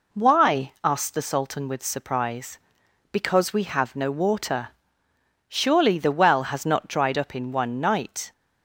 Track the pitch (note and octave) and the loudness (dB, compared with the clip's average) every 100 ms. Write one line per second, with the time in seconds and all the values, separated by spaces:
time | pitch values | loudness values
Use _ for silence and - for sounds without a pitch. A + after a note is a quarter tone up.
0 | _ G#3 A#3 D#4 C4+ C#3 C3+ _ - C#3 | _ 2 4 6 4 2 -4 _ -2 -2
1 | - D#3 - C#3+ C3+ C#3+ C#3 C3 - C3 | -4 -6 -2 -2 -2 -6 -6 -6 -6 -8
2 | - C3 A#2+ A#2+ - - _ _ _ _ | -4 -2 -2 -6 -14 -18 _ _ _ _
3 | _ G#3 - F#3 F3+ G#3+ F#3 C#3+ B2+ C#3 | _ -4 2 2 2 -2 -2 -2 -2 -2
4 | C3+ C#3+ F#3+ G#3+ - C3 A#2 _ _ _ | -4 0 -2 -2 -4 -6 -6 _ _ _
5 | _ _ _ _ _ - C4 D#4+ C#4 F3 | _ _ _ _ _ -4 2 4 4 2
6 | D3 D3 F3+ C3+ C3 C#3+ D#3+ D#3 - D#3+ | 0 4 4 4 0 -4 0 -2 -2 -2
7 | C3+ C#3 C#3 C3 B2+ C3 A#2+ B2 E3+ G#3 | 0 -2 -4 -8 -6 -4 -4 -2 0 -2
8 | A#2 - - _ _ _ | -4 -12 -12 _ _ _